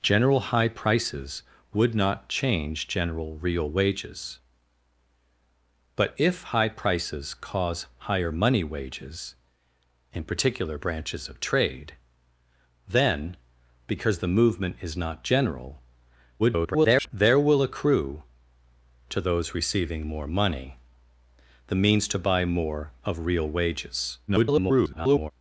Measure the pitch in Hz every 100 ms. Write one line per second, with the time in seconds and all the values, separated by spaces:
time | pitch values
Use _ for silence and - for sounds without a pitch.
0 | - 104 127 135 - 117 113 - 110 110
1 | - 69 69 - _ _ _ 104 120 110
2 | 98 - - - 131 92 76 80 - 92
3 | 85 80 78 80 87 85 76 87 98 98
4 | - - - - _ _ _ _ _ _
5 | _ _ _ _ _ _ _ _ _ -
6 | 104 - 160 180 - 117 110 - 104 87
7 | - 76 69 - - 98 87 85 - _
8 | - 95 85 80 113 120 78 73 65 -
9 | 67 80 - - _ _ _ _ _ _
10 | _ 90 80 90 131 - 82 76 90 80
11 | 76 76 - 71 - 135 92 65 73 -
12 | _ _ _ _ _ _ _ _ - 113
13 | 135 76 78 90 _ _ _ _ - 101
14 | 113 90 90 98 117 95 92 - 87 80
15 | 82 78 - 131 120 65 64 73 _ _
16 | _ _ _ _ 117 85 85 151 151 123
17 | - 98 107 135 147 143 135 - 147 123
18 | 69 73 - _ _ _ _ _ _ _
19 | _ 104 90 85 80 87 - 101 82 80
20 | 78 78 73 92 101 67 65 - - _
21 | _ _ _ _ _ _ - 95 104 107
22 | - 85 95 92 87 87 78 76 76 -
23 | - 82 82 85 78 82 85 82 - -
24 | - - - 101 113 147 92 131 87 -
25 | 82 143 78 _